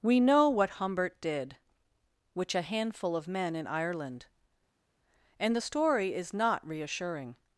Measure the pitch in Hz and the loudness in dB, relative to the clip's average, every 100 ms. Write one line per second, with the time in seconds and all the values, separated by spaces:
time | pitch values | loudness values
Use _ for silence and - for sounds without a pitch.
0 | 220 247 247 285 294 226 196 - 190 185 | 6 6 8 8 6 4 2 0 -2 0
1 | 180 _ 165 147 131 - _ _ _ _ | -2 _ -4 -4 -6 -12 _ _ _ _
2 | _ _ _ 180 185 185 160 220 220 - | _ _ _ -6 -2 -2 -2 -2 -4 -2
3 | 185 170 156 190 180 160 151 156 170 170 | -2 -2 -4 -4 -2 -4 -4 -4 -2 -4
4 | 139 123 - _ _ _ _ _ _ _ | -8 -10 -16 _ _ _ _ _ _ _
5 | _ _ _ _ 214 233 - 294 311 254 | _ _ _ _ 0 0 -2 0 2 2
6 | 190 175 175 202 226 202 151 156 147 - | 0 -4 -6 -2 0 0 -4 -8 -6 -6
7 | 175 160 127 120 _ | -6 -6 -10 -16 _